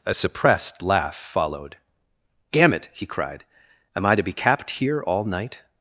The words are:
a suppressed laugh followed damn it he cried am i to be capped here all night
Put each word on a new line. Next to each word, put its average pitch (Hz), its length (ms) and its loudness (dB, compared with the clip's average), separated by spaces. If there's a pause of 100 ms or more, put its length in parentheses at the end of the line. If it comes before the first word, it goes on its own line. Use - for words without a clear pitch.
a 92 100 0
suppressed - 680 2
laugh 90 340 0
followed 73 600 -6 (760)
damn 151 220 6
it - 180 -6
he - 140 -10
cried 71 380 -8 (520)
am 98 100 -2
i 104 100 6
to 101 60 2
be 90 100 -4
capped - 420 0
here 143 300 -2
all 98 240 -2
night 101 380 -6 (180)